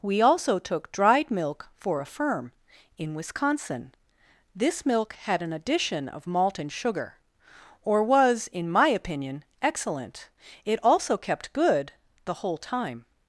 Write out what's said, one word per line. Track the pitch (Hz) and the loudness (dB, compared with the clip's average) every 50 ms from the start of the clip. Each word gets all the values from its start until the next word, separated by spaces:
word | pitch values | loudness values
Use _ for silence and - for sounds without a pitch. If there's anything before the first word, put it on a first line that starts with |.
We | - 202 196 208 | -2 0 2 6
also | 226 254 320 349 - - 202 | 6 6 6 4 2 0 0
took | 175 - - 185 156 - - | 0 0 -4 -4 -4 -4 -8
dried | - - 202 208 240 285 311 - | -2 4 6 6 6 4 2 0
milk | 226 185 160 147 151 _ - - _ | -2 -2 -2 -4 -4 _ -14 -20 _
for | _ - 202 160 139 | _ -4 -4 -4 -4
a | 139 | -4
firm | - - - 294 294 226 147 120 123 _ _ _ _ - - _ _ _ | -8 -6 -4 -2 -2 -2 -4 -6 -12 _ _ _ _ -20 -20 _ _ _
in | - 160 156 156 | -10 -8 -8 -6
Wisconsin; | 156 165 - - - 285 285 294 294 - - 143 120 127 131 _ _ _ _ _ _ _ _ _ _ _ _ _ | -8 -10 -10 -6 -2 0 0 0 -2 -4 -8 -8 -8 -10 -14 _ _ _ _ _ _ _ _ _ _ _ _ _
this | 185 226 320 - - - | -2 -2 -2 -2 -2 -2
milk | 277 240 226 220 _ - | 0 0 0 0 _ -8
had | - - - 190 170 | -12 -2 -2 -2 -2
an | 170 165 160 | -2 -4 -6
addition | 156 - 240 302 339 - - 185 151 139 123 | -6 -2 -2 0 0 0 -2 -4 -6 -6 -8
of | - 151 - | -12 -10 -8
malt | 180 175 180 185 196 196 | -4 0 2 2 2 0
and | - 147 147 | -4 -10 -8
sugar, | - - - 240 208 160 120 95 - _ _ _ _ _ _ _ - - - - - _ _ | -10 -4 -4 -4 -4 -4 -8 -8 -12 _ _ _ _ _ _ _ -20 -20 -20 -20 -20 _ _
or | 214 208 214 214 | 0 2 2 4
was, | 220 269 277 269 247 240 226 - - | 4 6 6 6 6 4 0 -4 -8
in | - 180 170 170 | -6 -6 -4 2
my | 170 208 277 | 4 4 6
opinion, | 311 240 185 - - 160 143 139 135 135 147 - _ _ _ | 6 4 0 -2 -6 -6 -6 -6 -6 -8 -10 -12 _ _ _
excellent; | - 294 311 - - 226 160 135 120 98 - - - - _ _ - - - - _ | -2 -2 -2 -2 -6 -6 -6 -6 -8 -12 -14 -18 -20 -20 _ _ -20 -20 -20 -12 _
it | 208 220 - | -4 -4 2
also | - 233 302 359 - - 240 | 6 4 4 4 4 0 -2
kept | 196 - - - - - - _ | -2 0 -4 -4 -4 -4 -8 _
good | 277 330 339 170 143 139 139 - _ _ _ _ _ _ | 2 2 4 4 2 0 -4 -14 _ _ _ _ _ _
the | - 170 | -8 -8
whole | - - 190 165 | -4 -4 -4 -4
time. | 147 - - 254 247 233 147 120 117 117 _ _ _ _ | -4 -6 -6 -4 -4 -4 -6 -8 -10 -16 _ _ _ _